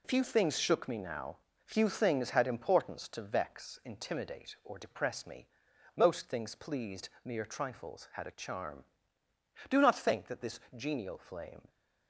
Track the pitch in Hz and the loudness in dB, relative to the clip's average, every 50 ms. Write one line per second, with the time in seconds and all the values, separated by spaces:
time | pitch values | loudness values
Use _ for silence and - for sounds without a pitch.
0 | _ - 247 254 254 - - 226 196 156 139 - - - 170 - - - 120 110 | _ 2 2 2 2 4 4 4 4 6 2 0 4 4 2 2 2 -4 -4 -4
1 | 92 85 78 73 65 69 - _ _ _ _ _ _ - - 220 220 202 - - | -4 -4 -6 -6 -6 -8 -10 _ _ _ _ _ _ -2 2 4 4 4 4 2
2 | 226 190 147 131 123 - - 139 123 131 120 120 - - 190 165 - - 90 - | 4 4 4 4 0 4 4 4 4 4 0 -2 2 4 4 4 4 2 -10 -10
3 | - - - - 104 101 113 113 87 - _ - - - - - _ 131 107 - | -10 -10 -8 -10 -6 0 0 0 0 0 _ -16 -16 -14 -16 -14 _ -12 -10 -10
4 | - - 170 139 104 - 69 - - - - _ _ - 101 95 107 - _ - | -6 -4 -4 -4 -4 -6 -10 -12 -12 -18 -18 _ _ -14 -12 -12 -12 -14 _ -2
5 | 147 131 - - - 87 - 127 120 _ _ _ _ _ _ _ - - _ - | -2 -2 -2 -6 -12 -12 -14 -14 -16 _ _ _ _ _ _ _ -20 -14 _ 6
6 | - 180 - - - _ - 117 113 104 - _ - - 151 131 117 101 95 92 | 6 6 6 2 -6 _ -4 -4 -4 -6 -10 _ -8 -6 -4 -4 -4 -6 -8 -10
7 | - - _ - _ 123 120 110 107 - - - 143 131 117 - - 80 - - | -12 -14 _ -14 _ -6 -4 -4 -6 -6 -6 -6 -6 -6 -6 -10 -12 -12 -12 -12
8 | - - - - 85 - - - - - 101 92 90 78 71 65 - _ _ _ | -16 -12 -10 -10 -10 -8 -10 -10 -8 -6 -6 -4 -6 -6 -8 -10 -18 _ _ _
9 | _ _ _ _ _ _ _ _ _ _ _ - - - 262 277 285 262 - - | _ _ _ _ _ _ _ _ _ _ _ -20 -4 2 6 8 8 8 6 6
10 | - - 123 101 92 - 123 - - 113 - - - - - 117 117 147 151 127 | 2 0 0 0 -2 -8 -8 -6 -4 -6 -6 -8 -16 -16 -12 -6 -4 -2 -2 -2
11 | 101 92 82 - - - 95 87 80 - - - - - _ _ _ _ _ _ | -4 -6 -8 -10 -10 -10 -10 -8 -8 -10 -12 -16 -20 -20 _ _ _ _ _ _
12 | _ | _